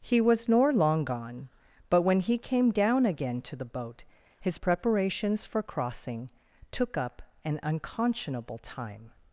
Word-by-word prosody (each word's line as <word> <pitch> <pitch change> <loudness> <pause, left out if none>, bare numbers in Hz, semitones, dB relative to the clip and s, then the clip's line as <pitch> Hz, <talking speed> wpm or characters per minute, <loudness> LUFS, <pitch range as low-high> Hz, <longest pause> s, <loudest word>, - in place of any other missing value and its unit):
He 240 -1 +3
was 230 0 +3
nor 255 +6 +6
long 155 - +3
gone, 125 +1 -7 0.4
but 175 0 +6
when 190 +1 +4
he 235 +6 +1
came 250 0 +2
down 225 +5 +4
again 135 - -2
to 145 - -10
the 130 -1 -8
boat 120 -1 -10 0.4
his 185 -3 -3
preparations 205 +2 0
for 220 - -2
crossing 125 - -6 0.4
took 250 -1 -2
up 125 -1 -4 0.2
an 150 -1 -3
unconscionable 155 - -3
time. 115 0 -12
175 Hz, 150 wpm, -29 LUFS, -, 0.4 s, nor